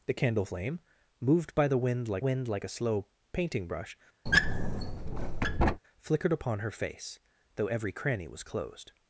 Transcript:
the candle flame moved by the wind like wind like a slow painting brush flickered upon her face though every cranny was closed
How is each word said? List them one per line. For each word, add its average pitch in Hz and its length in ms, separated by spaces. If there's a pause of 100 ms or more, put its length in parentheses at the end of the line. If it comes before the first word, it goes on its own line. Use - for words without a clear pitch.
the 127 60
candle 110 320
flame 95 360 (400)
moved 151 360
by 147 120
the 135 100
wind 123 300
like 101 180
wind 131 280
like 101 160
a - 60
slow 110 380 (260)
painting 135 340
brush 85 300 (2000)
flickered 160 340
upon 120 260
her 104 120
face - 480 (360)
though 104 140
every 107 240
cranny 101 360
was - 140
closed - 500 (160)